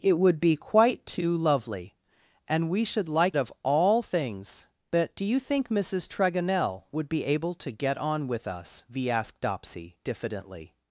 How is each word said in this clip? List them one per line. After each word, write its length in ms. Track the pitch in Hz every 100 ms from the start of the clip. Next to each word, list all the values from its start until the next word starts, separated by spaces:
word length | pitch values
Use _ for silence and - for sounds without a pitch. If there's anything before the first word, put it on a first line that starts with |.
It 140 | 196 170
would 220 | 185 160
be 160 | 170
quite 500 | 156 - 214 240 -
too 300 | - - 170
lovely, 580 | 170 160 139 113 98 90 _ _ _ _ _ -
and 240 | 160 165
we 120 | 190
should 240 | 226 226 165
like 300 | 156 180
of 160 | 151 123 -
all 400 | 131 147 185 226
things; 640 | - 175 131 98 98 - - _ _
but 240 | 170 165
do 100 | -
you 140 | 196 254
think 320 | - 277 262
Missus 380 | 214 190 185 -
Tregonell 760 | - 190 175 175 190 117 95 _
would 180 | 151 147
be 140 | 160
able 320 | 113 151 170
to 160 | 175 143
get 260 | 110 135 139
on 300 | 151 156 135
with 220 | 117 104
us 340 | 87 90 - _
V 200 | 127 123
asked 320 | 117 110 _
Dopsy, 580 | 113 95 - 90 85 _
diffidently. 720 | - 113 113 101 95 90 80 _ _